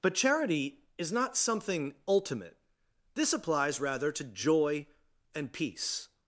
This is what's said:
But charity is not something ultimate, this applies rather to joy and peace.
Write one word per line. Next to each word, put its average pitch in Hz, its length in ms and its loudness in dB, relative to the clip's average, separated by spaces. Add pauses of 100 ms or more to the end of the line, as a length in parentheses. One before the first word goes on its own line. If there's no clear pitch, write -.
But 185 140 2
charity 220 680 2 (140)
is 165 140 -4
not 247 260 0
something 180 580 -2 (120)
ultimate, 143 500 0 (580)
this 294 180 2
applies 147 480 0
rather 139 300 -2
to 147 120 -8
joy 147 640 2 (460)
and 147 180 -6
peace. - 580 -6 (180)